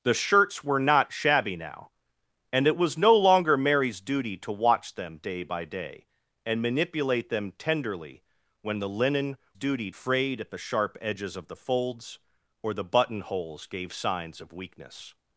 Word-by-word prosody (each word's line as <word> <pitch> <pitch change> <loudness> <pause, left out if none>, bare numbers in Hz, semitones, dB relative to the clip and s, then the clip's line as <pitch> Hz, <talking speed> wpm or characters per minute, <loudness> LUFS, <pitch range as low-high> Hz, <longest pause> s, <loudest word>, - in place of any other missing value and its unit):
The 120 - +4
shirts 200 - +4
were 140 -1 +1
not 145 +2 +4
shabby 145 -10 +3
now; 80 -2 -13 0.6
and 130 +2 +3
it 155 - +5
was 170 -3 0
no 220 +6 +8
longer 185 -5 +6
Mary's 135 -7 +2
duty 130 -2 -3
to - - -9
watch 115 +3 +2
them 80 -3 -10
day 90 +3 -7
by 85 -1 -6
day, 75 - -10 0.4
and 115 0 -1
manipulate 135 -1 -1
them 100 -2 -3
tenderly 100 - -4 0.4
when 105 -1 -4
the 100 -1 -4
linen 135 +6 -1 0.2
duty 120 -2 -3
frayed 130 +5 -1
at - - -10
the - - -9
sharp - - -3
edges 100 -3 -5
of 90 -5 -11
the - - -12
folds, 125 -2 -4 0.4
or 110 - -3
the - - -6
buttonholes 95 -6 -1
gave 90 -2 -8
signs 85 -5 -5
of - - -18
weakness. 90 +1 -15
120 Hz, 165 wpm, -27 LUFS, 95-140 Hz, 0.6 s, no